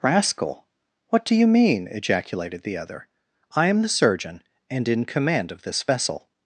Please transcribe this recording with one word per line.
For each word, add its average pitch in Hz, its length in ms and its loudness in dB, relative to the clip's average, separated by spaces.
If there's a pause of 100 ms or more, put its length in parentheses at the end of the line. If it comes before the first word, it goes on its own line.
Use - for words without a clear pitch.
"Rascal! 135 640 0 (440)
what 226 160 2
do 233 100 2
you 226 100 6
mean?" 226 420 4
ejaculated 90 760 -4
the 101 140 -6
other; - 300 -12 (440)
"I 160 160 2
am 208 140 2
the 220 80 -2
surgeon, 87 520 0 (280)
and 127 180 -4
in 117 180 0
command 143 460 -2
of 87 100 -14
this - 220 -8
vessel. - 460 -4 (160)